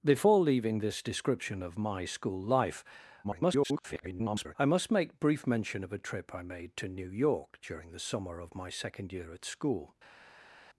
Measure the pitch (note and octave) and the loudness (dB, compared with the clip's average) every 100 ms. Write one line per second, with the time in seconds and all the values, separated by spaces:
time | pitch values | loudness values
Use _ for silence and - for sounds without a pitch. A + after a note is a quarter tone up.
0 | D#3 C3+ G3+ G#3 D#3+ B2+ A2 A2 G#2 - | 6 6 8 6 6 4 4 2 0 -2
1 | - - - A#2 - G2+ F2+ F2+ G#2+ F#2+ | -4 -2 0 0 -2 -6 -6 -2 -2 -2
2 | F2+ - A2+ F#2 G2 C3 G2+ - - - | -4 -4 -4 -2 4 4 4 -2 -14 -20
3 | - - G2+ G2 E3+ C#3+ C#3 C#3+ - - | -20 -8 -6 2 4 4 2 0 -4 -10
4 | F2+ F#2 G#2+ G#2+ - - C#3+ F3+ - G#3+ | -8 -2 -2 -2 -4 0 4 4 4 2
5 | E3 - D3+ D3+ - A#2 G2 G#2 F#2 G2+ | 2 0 2 2 2 0 0 -6 -6 -8
6 | - G2+ - F#2 F2+ F2+ F2+ - G2 F#2 | -6 -8 -8 -10 -10 -10 -10 -8 -8 -8
7 | F#2 G2+ C#3+ F#2+ - - - D#2+ E2+ E2+ | -8 2 2 2 -4 -18 -12 -12 -10 -12
8 | - A2+ F#2 E2+ F2 F#2+ F2+ - G2+ - | -4 -4 -4 -8 -10 -10 -10 -8 -8 -8
9 | F#2+ F#2 E2+ E2+ - - D3+ G#2 D2 _ | -8 -8 -10 -12 -12 -4 -2 -2 -4 _
10 | - - - - - - - | -20 -20 -20 -20 -20 -20 -20